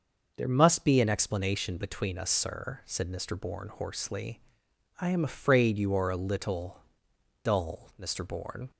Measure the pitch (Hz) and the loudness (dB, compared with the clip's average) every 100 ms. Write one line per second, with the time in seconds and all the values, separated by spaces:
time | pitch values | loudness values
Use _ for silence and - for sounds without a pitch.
0 | _ _ _ - 123 127 165 - 147 131 | _ _ _ -6 0 6 6 6 4 6
1 | 110 104 - 104 95 101 - 90 98 - | 4 2 0 0 0 -2 -4 -6 -6 -4
2 | 95 90 87 - - - - - - - | -4 -4 -2 -2 -2 -6 -8 -10 -10 -6
3 | 90 92 - 92 95 92 104 - 92 - | -4 -4 -6 -6 -6 -8 -10 -8 -8 -6
4 | - 98 110 117 - _ _ _ _ - | -6 -6 -6 -10 -18 _ _ _ _ -6
5 | 180 180 151 - - 131 117 104 101 98 | -2 0 0 -2 4 6 6 2 2 2
6 | 92 90 95 98 - 90 90 - _ _ | 0 -2 -2 -2 -2 -4 -6 -12 _ _
7 | _ _ _ _ - 101 82 80 - - | _ _ _ _ 0 0 0 -10 -16 -12
8 | 92 - 90 90 - - 131 | -8 -6 -6 -8 -8 -10 -12